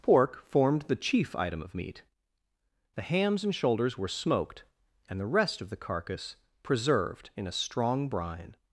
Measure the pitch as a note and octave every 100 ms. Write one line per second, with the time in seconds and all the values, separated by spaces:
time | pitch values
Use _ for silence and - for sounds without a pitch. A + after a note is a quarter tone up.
0 | - D3 C3 - - C#3+ C3 D3+ - B2+
1 | - B3 D#3 - F2 D#2+ D#2 F#2 F2 -
2 | _ _ _ _ _ _ _ _ _ -
3 | F#2+ F3+ G3+ G#3 G#3 - C3+ A2+ B2 -
4 | F#2+ - - A2 D#2 - - _ _ _
5 | - F#2+ G2+ F#3+ G3+ - F#2+ G#2 - F2
6 | - F#2 - - _ _ - B2+ B2 B2
7 | E2+ - - - F#2 - - - A#2 C3
8 | C#3+ G2 E2+ E2 - - _